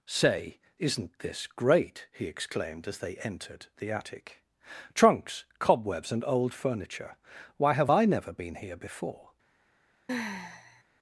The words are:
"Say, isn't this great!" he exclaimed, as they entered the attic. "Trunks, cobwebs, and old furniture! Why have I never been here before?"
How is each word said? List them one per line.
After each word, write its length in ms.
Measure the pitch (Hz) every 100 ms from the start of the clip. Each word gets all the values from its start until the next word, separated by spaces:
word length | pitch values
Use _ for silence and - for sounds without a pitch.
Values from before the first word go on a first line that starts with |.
"Say, 540 | - - 147 90 87 - _ _
isn't 420 | 175 - 90 _
this 280 | 95 - -
great!" 600 | - 123 170 - - -
he 140 | -
exclaimed, 640 | 92 - - 107 82 80 87
as 120 | 98
they 180 | 90 95
entered 500 | 113 87 - - - _
the 140 | 104
attic. 520 | 107 - - - - _ _ - - -
"Trunks, 520 | - 226 120 - - - _
cobwebs, 520 | - 147 107 82 -
and 120 | 113
old 280 | 139 127 123
furniture! 640 | - 135 113 90 - - - - - - _
Why 160 | 143
have 180 | 139 139
I 160 | 170
never 280 | 226 123 -
been 240 | 85 87 82
here 200 | 98 87
before?" 560 | 101 - - - - _ _ _ _ _ _ _ - 247 220 190 175 175 - - _ _